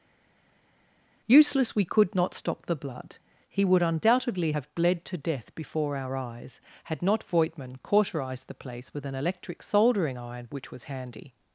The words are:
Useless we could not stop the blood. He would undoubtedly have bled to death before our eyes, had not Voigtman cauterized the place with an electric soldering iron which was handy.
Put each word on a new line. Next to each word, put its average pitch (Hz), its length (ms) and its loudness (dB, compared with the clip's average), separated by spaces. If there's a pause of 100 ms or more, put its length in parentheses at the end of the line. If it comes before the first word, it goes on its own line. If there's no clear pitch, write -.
(1300)
Useless 262 480 6
we 202 100 4
could 208 300 4
not 185 180 2
stop - 320 -4
the 170 100 0
blood. 131 400 -10 (340)
He 196 140 0
would 185 180 4
undoubtedly 175 720 2
have 147 240 -4
bled 175 320 0
to 175 120 -6
death 143 360 -4
before 147 420 -4
our 135 200 -4
eyes, 123 440 -8 (240)
had - 180 -6
not 202 200 0
Voigtman 151 600 -2
cauterized 143 640 0
the - 80 -10
place 123 400 -12
with 139 100 -6
an 135 120 -6
electric 165 460 -6
soldering 208 540 2
iron 120 340 -8
which 139 200 -8
was 131 140 -12
handy. 127 500 -10 (200)